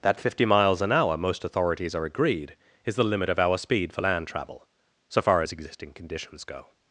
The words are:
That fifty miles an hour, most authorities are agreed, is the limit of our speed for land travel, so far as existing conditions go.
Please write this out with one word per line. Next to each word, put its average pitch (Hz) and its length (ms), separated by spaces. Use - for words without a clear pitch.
That 98 180
fifty - 260
miles 101 360
an 98 100
hour, 123 260
most 90 260
authorities 87 500
are 80 120
agreed, 85 500
is 110 100
the 120 80
limit 101 260
of 90 80
our 92 200
speed 92 360
for - 80
land 90 280
travel, - 400
so - 120
far 90 220
as 80 120
existing 76 400
conditions 80 520
go. 67 220